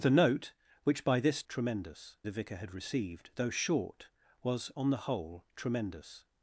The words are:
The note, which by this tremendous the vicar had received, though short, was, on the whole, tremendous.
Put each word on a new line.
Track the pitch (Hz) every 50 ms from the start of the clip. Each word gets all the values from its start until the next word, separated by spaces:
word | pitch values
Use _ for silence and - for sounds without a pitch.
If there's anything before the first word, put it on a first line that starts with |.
The | - 135
note, | 131 165 175 123 135 139 - - _ _ _ _ - _ _
which | 143 147 - -
by | 139 127 123
this | 117 156 143 - -
tremendous | - - 135 120 123 117 101 87 82 76 - - - - _
the | - 107
vicar | 98 113 104 - 107
had | 90 110 95 90
received, | 95 - - - 135 104 90 85 82 _ - _
though | - 123 120
short, | - - - - 170 127 90 90 - _ - - _ _ _ _ _ _
was, | - 123 123 117 - - -
on | 151 135 139
the | 139 120 -
whole, | - 131 98 80 82 85 85 _ _ _
tremendous. | - - 131 120 120 110 95 82 80 - - - - _ _ _ _